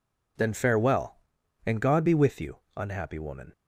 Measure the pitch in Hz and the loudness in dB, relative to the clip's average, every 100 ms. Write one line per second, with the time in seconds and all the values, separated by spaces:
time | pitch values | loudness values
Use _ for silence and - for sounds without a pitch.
0 | _ _ _ - 110 104 127 110 123 110 | _ _ _ -4 -4 0 2 4 2 0
1 | 64 _ _ _ _ _ - 113 131 156 | -2 _ _ _ _ _ -4 0 2 2
2 | 165 160 139 - 76 - _ - 101 95 | 4 4 4 2 -12 -12 _ -10 -8 -6
3 | 80 80 76 67 64 _ | -8 -8 -10 -12 -16 _